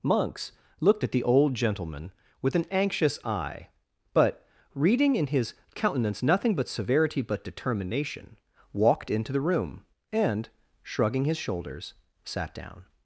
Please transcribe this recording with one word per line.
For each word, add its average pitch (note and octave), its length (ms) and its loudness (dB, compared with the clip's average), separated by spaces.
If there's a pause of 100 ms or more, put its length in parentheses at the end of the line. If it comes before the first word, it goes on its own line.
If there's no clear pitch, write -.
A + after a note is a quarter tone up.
Monks C#3+ 480 0 (280)
looked F#3 240 2
at A#2 80 -2
the B2+ 120 2
old C3+ 300 4
gentleman, F#2+ 580 -4 (300)
with - 140 0
an E3+ 160 2
anxious F#3+ 520 0
eye; F2 440 -4 (460)
but, - 340 4 (260)
reading A#3+ 420 4
in D#3+ 120 0
his B2+ 260 0 (220)
countenance A#2+ 480 0
nothing F#3 320 2
but C#3 120 -2
severity C3+ 540 0
but G#2+ 220 -4
determination, A2 920 -6 (360)
walked A2 380 2
into A2 200 -2
the C3+ 100 0
room, C#3 440 -2 (260)
and, B2 380 0 (320)
shrugging B2+ 440 0
his D#3+ 120 0
shoulders, E2+ 560 -6 (300)
sat - 320 -6
down. E2+ 300 -14 (200)